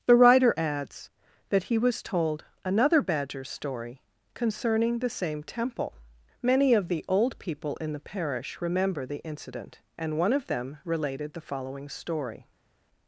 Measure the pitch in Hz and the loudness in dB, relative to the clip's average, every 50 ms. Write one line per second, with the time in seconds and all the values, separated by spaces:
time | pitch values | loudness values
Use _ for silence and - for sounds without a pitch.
0 | _ - 240 240 247 240 254 262 254 240 - 165 165 151 147 143 143 - - - | _ 6 8 10 10 8 8 8 6 4 4 2 -2 -2 -2 -4 -6 -8 -10 -18
1 | - - _ _ _ _ _ _ _ _ 202 196 185 - 233 220 226 247 233 - | -20 -20 _ _ _ _ _ _ _ _ 0 0 2 2 0 2 2 0 0 -2
2 | - - 202 175 165 156 156 151 - _ _ _ _ 185 190 208 240 294 330 302 | -8 -2 -2 0 0 0 -2 -4 -8 _ _ _ _ -2 0 2 2 4 4 2
3 | 180 - 165 147 143 139 - 135 131 - - - - 143 135 117 117 120 123 - | 2 2 -2 -2 -2 -4 -8 -10 -10 -10 -12 -8 -6 -6 -4 -4 -6 -8 -10 -14
4 | _ _ _ _ _ _ _ - 240 226 202 - - 226 220 220 226 233 240 233 | _ _ _ _ _ _ _ -2 -2 -2 -2 -2 -2 0 2 2 2 0 0 -2
5 | 254 240 - - 185 160 151 151 151 - - 240 233 254 - - 135 - - - | -4 -4 -4 -4 -4 -4 -4 -6 -8 -8 -6 -4 -4 -4 -4 -4 -6 -6 -6 -16
6 | - - - - _ _ _ _ - 240 254 269 277 269 240 214 185 165 180 156 | -20 -20 -20 -20 _ _ _ _ 0 2 4 4 6 6 4 4 4 0 -2 -4
7 | - - 190 196 226 262 - - - 185 151 - - 151 135 - 160 156 147 147 | 0 0 2 2 2 2 0 -4 -6 -6 -6 -4 -4 -6 -4 -2 -4 -4 -4 -6
8 | _ - - 202 170 147 135 120 - - - - 175 170 175 185 190 196 180 - | _ -8 -6 -4 -2 -2 -2 -4 -6 -8 -8 -4 -2 -2 0 0 0 0 -2 -2
9 | - 131 147 - - 160 151 - - 131 113 120 - - - - _ _ _ - | -4 -6 -6 -8 -6 -8 -8 -8 -10 -8 -8 -8 -10 -10 -16 -20 _ _ _ -6
10 | 165 156 151 151 170 202 254 285 - - 147 123 123 131 147 147 _ 170 165 160 | -4 -2 0 0 2 2 0 0 -2 -2 -4 -4 -4 -6 -10 -10 _ -4 -2 -2
11 | 156 139 135 135 147 151 - 165 - - 143 135 131 131 139 139 143 143 - - | -2 -2 -2 -4 -6 -8 -8 -12 -8 -6 -6 -6 -4 -6 -8 -8 -10 -10 -12 -10
12 | - - 165 156 139 120 107 - 120 _ _ _ _ _ _ _ _ _ _ _ | -6 -4 -4 -2 -2 -4 -8 -10 -16 _ _ _ _ _ _ _ _ _ _ _
13 | _ | _